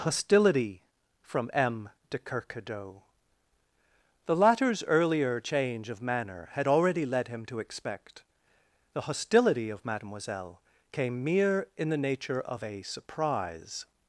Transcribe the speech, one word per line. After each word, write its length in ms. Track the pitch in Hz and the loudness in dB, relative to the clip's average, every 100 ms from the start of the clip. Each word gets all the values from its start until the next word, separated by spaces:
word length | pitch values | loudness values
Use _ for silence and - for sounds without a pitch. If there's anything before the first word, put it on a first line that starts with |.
Hostility 800 | 165 - - 202 208 139 110 92 _ _ _ _ | 0 -2 4 6 8 4 0 -8 _ _ _ _
from 300 | - 139 120 | -4 -4 0
M. 340 | - 123 113 104 _ _ | 2 2 0 -10 _ _
de 80 | 135 | -10
Kercadiou, 840 | - 127 - 120 101 104 98 95 _ _ _ _ _ _ _ _ _ _ _ _ | -6 -6 -6 -14 -8 -8 -8 -16 _ _ _ _ _ _ _ _ _ _ _ _
the 100 | - | -2
latter's 480 | 165 208 226 262 214 | 6 6 6 2 0
earlier 540 | - 160 170 156 131 120 | 2 2 4 2 0 0
change 500 | - 147 127 117 110 | -2 -2 -2 -4 -8
of 120 | 104 | -8
manner 480 | 123 123 104 90 82 | -2 -2 -4 -10 -8
had 140 | - 139 | -2 4
already 380 | 147 180 175 | 4 4 0
led 220 | 139 127 120 | -2 -2 -2
him 180 | 117 | -8
to 140 | 113 117 | -8 -8
expect; 640 | 104 - 123 101 - - _ _ _ _ _ _ _ | -8 -8 -8 -8 -12 -20 _ _ _ _ _ _ _
the 80 | 147 | -8
hostility 680 | 151 143 - 226 240 123 110 | -6 -6 4 6 6 2 -2
of 160 | 104 | -6
mademoiselle 800 | 117 107 104 104 - 98 90 90 _ _ _ | -6 -6 -6 -10 -6 -8 -8 -16 _ _ _
came 300 | - 123 123 | -4 -2 -2
mere 460 | 139 185 196 196 - - | 0 2 2 0 -4 -6
in 140 | 160 | -2
the 80 | 156 | 0
nature 420 | 139 135 - 131 | 0 -2 -4 -4
of 240 | - 120 | -4 -8
a 180 | 107 101 | -8 -10
surprise. 1000 | - - - - 156 120 87 82 - - - _ | -10 -12 -12 -2 0 0 -4 -8 -12 -14 -14 _